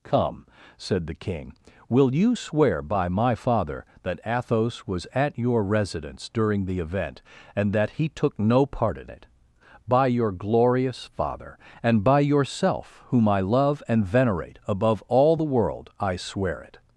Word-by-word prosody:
"Come," - - -1 0.3
said 85 - -3
the 80 - -8
king, - - -9 0.3
"will 130 +1 +4
you 225 +9 +4
swear, 155 - +1
by 90 +4 -2
my 115 +6 +2
father, 95 - -2 0.2
that - - -5
Athos 115 -1 -1
was 90 -3 -5
at 140 +1 0
your 120 -1 +1
residence 85 -9 -3
during 105 -3 0
the 90 0 -4
event 85 +2 -5 0.3
and 100 0 0
that 105 0 +1
he 155 +1 -2
took 150 -6 -3
no 120 +7 +5
part - - -3
in - - -16
it?" - - -19 0.6
"By 130 +1 +5
your 120 -4 +1
glorious 115 +6 +1
father, - - -7 0.2
and 115 -2 +4
by 140 +6 +5
yourself, 145 +5 0
whom 115 -4 +4
I 100 -2 +3
love 135 +8 +2
and 110 -3 +3
venerate 110 - +1
above 105 0 0
all 140 +7 +6
the 160 - -2
world, 130 -9 -1
I - - -1
swear - - -5
it." - - -22
115 Hz, 165 wpm, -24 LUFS, 100-130 Hz, 0.6 s, all